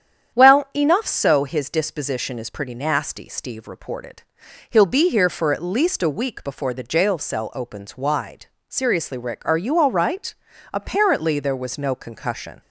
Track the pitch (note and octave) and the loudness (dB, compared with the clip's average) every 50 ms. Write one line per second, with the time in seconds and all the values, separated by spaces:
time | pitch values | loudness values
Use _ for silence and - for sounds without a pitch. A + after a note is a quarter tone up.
0 | _ _ _ _ _ _ _ A#3 B3+ C4+ C#4 D4 C#4 _ _ C#4+ C#4+ C#4+ E4+ G#4+ | _ _ _ _ _ _ _ 8 10 10 10 8 4 _ _ 0 4 4 4 2
1 | - - - - - F#3 D#3 C#3 C#3+ C3 D#3 D3 C#3 - - D#3 D3+ - _ D#3 | 2 -4 -6 0 2 4 4 4 2 0 -2 -4 -4 -2 -4 -4 -4 -2 _ -8
2 | C3+ C#3 C3+ B2 - - B2+ A#2 A2 - - - C#3+ B2 A#2+ A#2+ C#3 D#3 D3+ D3 | -4 -4 -4 -4 -4 -6 -6 -8 -8 -10 -8 -8 -8 -8 -6 -6 -2 0 0 0
3 | D3+ - - - - - - - - C3+ A2+ A2 A2 A2 F#2+ _ - - A#2 D2 | -2 -4 -12 -12 -14 -12 -14 -10 -10 -10 -10 -10 -12 -14 -16 _ -8 -8 -8 -8
4 | B1 D2+ - - _ _ _ _ - - - - - _ - A3+ G3+ E3+ F3 C#4 | -8 -12 -18 -20 _ _ _ _ -20 -20 -20 -20 -20 _ 6 6 6 6 4 2
5 | E4 F4+ B3+ G#3+ F#3 F3 - - E3+ D3+ C#3+ - D#3+ F3+ F#3+ B3+ D#4 F4+ - - | 2 4 4 4 2 2 2 0 0 0 0 0 -2 -4 0 0 0 0 0 0
6 | F#3+ D#3 C#3 F3 B3+ C4 - - - C#3 - - D3 C3 B2 B2+ A#2+ - - D#3+ | 0 0 0 -2 -4 -6 -6 -8 -10 -10 -8 -4 -4 -4 -4 -4 -8 -2 0 2
7 | F#3 G#3 F#3+ D3 - - C#3 A2+ A2 - - C3 B2 _ - G2+ G2 - - - | 2 2 0 -2 -4 -4 -4 -4 -4 -4 -6 -8 -8 _ -10 -14 -12 -14 -12 -6
8 | C3 C#3+ D3+ C3+ A2 F2+ - - - _ _ _ _ _ - - C4 B3+ G#3 E3+ | -2 -2 -2 -2 -4 -8 -14 -20 -20 _ _ _ _ _ -6 -4 -2 0 0 -2
9 | - - C#3 B2 A#2 B2 A2 _ - - D#3+ E3 F3+ A#3 D4+ F4 D#4 C4+ G#3+ F3 | -2 -4 -8 -6 -6 -6 -8 _ -2 -2 -2 0 0 0 2 2 2 2 2 2
10 | E3+ A3+ E4+ G4 - - - _ _ _ - - - - - G3+ - - - C#4+ | 0 0 -2 -4 -10 -14 -14 _ _ _ -20 -20 -16 -8 -8 -6 -6 -2 0 2
11 | G#4+ G4 C#4 - D#3 E3 D3+ C#3+ C3+ C#3+ C3+ B2+ B2+ B2 - - C#3+ C#3 C3 _ | 2 2 2 2 0 0 0 0 0 -2 -2 -2 -4 -8 -6 -4 -2 -2 -4 _
12 | - A#2 A2+ - - B2+ A2+ - - - B1+ - _ _ | -6 -14 -14 -6 -6 -6 -6 -6 -10 -14 -16 -18 _ _